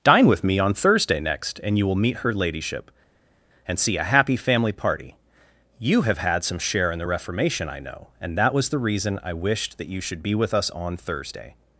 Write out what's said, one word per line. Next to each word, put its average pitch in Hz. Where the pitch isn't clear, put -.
Dine 196
with 110
me 95
on 98
Thursday 190
next, 76
and 104
you 101
will 95
meet 110
her 120
ladyship, 80
and 110
see 95
a 76
happy 135
family 117
party. 78
You 175
have 110
had 87
some 87
share 90
in 85
the 85
reformation, 87
I 69
know, 67
and 85
that 120
was 135
the 151
reason 104
I 87
wished 95
that 76
you 92
should 80
be 104
with 110
us 101
on 87
Thursday. 71